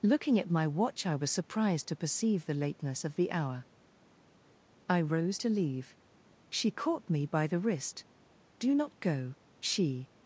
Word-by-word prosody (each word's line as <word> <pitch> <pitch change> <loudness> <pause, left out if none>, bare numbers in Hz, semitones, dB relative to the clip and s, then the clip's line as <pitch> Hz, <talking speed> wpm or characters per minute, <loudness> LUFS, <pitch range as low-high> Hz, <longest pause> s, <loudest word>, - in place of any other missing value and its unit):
Looking 265 0 +5
at 180 - -4
my 160 -2 +3
watch 200 - 0
I 165 -5 +1
was 145 0 -1
surprised 185 -2 0
to 165 - -2
perceive 175 +3 0
the 155 - -1
lateness 145 -1 -3
of 150 -2 -5
the 180 +1 +1
hour. 130 -7 -3 1.2
I 180 -1 +4
rose 165 +4 +1
to 235 - -1
leave. 145 -12 -1 0.5
She 220 -4 +2
caught 325 -7 -2
me 150 -4 +1
by 155 +1 +1
the 175 +1 0
wrist. 195 - -2 0.5
'"Do 265 +4 +3
not 290 0 0
go," 135 - -2 0.3
she 135 -9 +1
165 Hz, 165 wpm, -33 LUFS, 145-205 Hz, 1.2 s, Looking